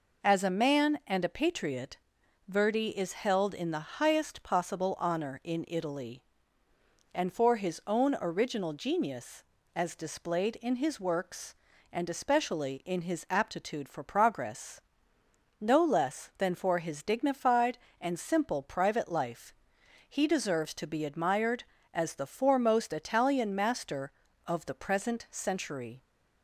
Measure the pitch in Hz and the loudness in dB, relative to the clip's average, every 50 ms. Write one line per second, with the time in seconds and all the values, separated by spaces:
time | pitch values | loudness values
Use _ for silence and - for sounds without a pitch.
0 | _ _ _ _ - 208 202 185 196 190 180 196 233 269 285 294 294 302 294 - | _ _ _ _ 4 4 4 6 4 0 2 2 4 4 6 4 4 4 2 -2
1 | _ - 196 185 180 175 _ - 277 349 - - - 156 131 123 127 - - _ | _ -2 0 0 0 -2 _ 0 -2 -2 0 -2 -4 -4 -4 -4 -6 -10 -14 _
2 | _ _ _ _ _ _ _ _ _ - 185 202 208 220 214 220 220 220 - 196 | _ _ _ _ _ _ _ _ _ -2 0 2 2 4 2 0 -2 -2 -2 -4
3 | 190 180 - - - 214 190 190 196 208 - - 175 165 160 151 156 - - - | -4 -4 -6 -2 2 4 4 4 4 2 0 -2 -4 -2 -2 -4 -6 -10 -4 2
4 | 302 311 311 311 302 - - - _ - 202 180 175 - 202 175 185 190 - - | 2 4 4 2 0 -4 -12 -18 _ 0 0 0 0 0 -4 -2 -2 -2 0 0
5 | - 175 170 160 151 139 135 - _ 170 165 165 - - 170 165 160 147 143 143 | 0 0 0 0 -4 -6 -8 -8 _ -4 -4 -4 -4 -4 -4 -4 -4 -4 -6 -6
6 | 127 113 120 131 _ _ _ _ _ _ _ _ _ _ _ _ _ _ _ _ | -8 -10 -12 -14 _ _ _ _ _ _ _ _ _ _ _ _ _ _ _ _
7 | _ _ - - 180 180 - - 233 240 240 214 202 180 160 - _ - 208 233 | _ _ -4 -2 -2 -2 0 4 4 4 4 2 0 -4 -4 -4 _ 0 2 4
8 | 262 285 277 - - 170 160 185 240 247 - 220 185 160 151 143 - 247 339 370 | 4 2 2 0 -2 -2 0 0 0 0 0 -2 -2 -2 -4 -4 -4 -2 0 0
9 | 269 143 131 120 - - - - _ _ _ _ _ _ _ 170 175 165 - - | -2 -2 -4 -8 -10 -14 -20 -20 _ _ _ _ _ _ _ -4 -4 -4 -4 -8
10 | 160 156 - - _ 170 175 175 190 226 220 - - 240 254 240 277 320 277 - | -10 -10 -10 -10 _ -2 0 0 0 -2 -4 -4 -4 -4 -2 0 0 -2 -2 -2
11 | 190 180 165 170 185 _ - - - - - _ _ _ _ _ _ _ - 170 | -2 0 0 0 -2 _ -12 -14 -14 -16 -18 _ _ _ _ _ _ _ -6 -4
12 | 175 175 165 - - - 277 311 302 - - 156 143 135 135 135 _ 185 185 180 | -4 -4 -6 -6 0 2 2 2 2 0 -4 -2 -2 -4 -4 -8 _ -4 -4 -4
13 | 165 180 180 160 - _ 185 196 220 - - 170 - - - 147 143 - - - | -2 -4 -6 -6 -4 _ 0 0 0 0 -6 -12 -10 -8 -8 -8 -8 -8 -12 -14
14 | 143 - - 196 214 233 190 - 127 107 120 - - - - - _ _ _ _ | -14 -2 2 4 4 4 4 0 -6 -6 -8 -10 -14 -16 -18 -20 _ _ _ _
15 | _ _ _ _ _ _ _ _ _ _ _ _ 214 214 254 311 349 320 226 170 | _ _ _ _ _ _ _ _ _ _ _ _ 2 4 6 6 6 6 4 4
16 | 143 127 - - - - _ - 196 185 180 - - 190 175 175 160 170 151 147 | 2 0 -2 -10 -18 -20 _ -2 0 0 0 0 0 0 0 2 0 -4 -8 -6
17 | - - 220 240 - 285 262 - - 262 240 240 240 247 247 _ _ _ _ _ | -2 -2 -2 0 0 -4 -4 0 2 4 4 4 4 2 0 _ _ _ _ _
18 | - 175 175 160 - - 320 320 294 - 165 143 - - - 180 185 202 220 233 | -6 -6 -4 -6 -2 0 0 0 2 0 -4 -4 -4 -6 0 2 2 2 2 0
19 | - - 175 160 131 120 117 - - - - _ _ _ _ _ _ _ - - | -2 0 0 -2 -2 -2 -6 -14 -18 -20 -20 _ _ _ _ _ _ _ -20 -20
20 | _ _ - 285 294 311 339 277 - 208 170 160 156 - - - - 151 165 156 | _ _ 0 0 2 2 2 0 2 2 0 0 0 -2 -6 -8 -8 -6 -4 -4
21 | 151 147 139 165 165 180 196 214 220 226 240 240 - _ _ _ _ _ - 175 | -4 -4 -4 0 0 2 2 2 2 0 -2 -2 -6 _ _ _ _ _ -2 -2
22 | 165 156 - - 139 - - - 262 269 269 254 240 226 220 226 226 - 254 240 | -2 -2 -2 -6 -8 -8 -4 2 4 4 4 6 4 4 4 4 2 -2 -6 -6
23 | - - - 220 247 277 285 262 233 208 196 196 202 220 247 - - - 160 135 | -4 0 0 2 2 4 2 2 0 0 0 0 0 0 0 -4 -6 -6 -6 -6
24 | 135 139 _ _ _ _ _ _ _ - 170 165 - - 131 _ - - 196 196 | -6 -10 _ _ _ _ _ _ _ -4 -4 -4 -4 -8 -10 _ -2 -2 -2 0
25 | - 240 233 226 - _ - - - 208 185 190 - - 151 135 120 113 120 131 | 0 -2 -4 -4 -8 _ -12 -6 -4 -2 -2 -2 -4 -6 -6 -8 -8 -10 -12 -16
26 | _ _ _ _ _ _ _ _ | _ _ _ _ _ _ _ _